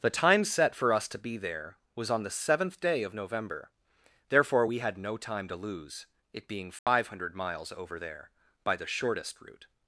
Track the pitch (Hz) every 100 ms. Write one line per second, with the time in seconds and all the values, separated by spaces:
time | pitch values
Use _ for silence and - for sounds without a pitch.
0 | 120 - 165 208 202 - 156 - 120 110
1 | - 98 113 117 95 80 78 - _ -
2 | 113 117 101 - - 156 185 - 175 151
3 | 101 104 98 113 107 78 - _ _ _
4 | _ _ _ 139 143 127 117 120 120 92
5 | 101 110 - 107 95 87 104 90 73 -
6 | - _ _ 110 - 101 92 - - 123
7 | 110 98 90 95 90 80 82 - 87 85
8 | 85 76 - _ _ _ - 90 82 -
9 | 127 98 - - - - - _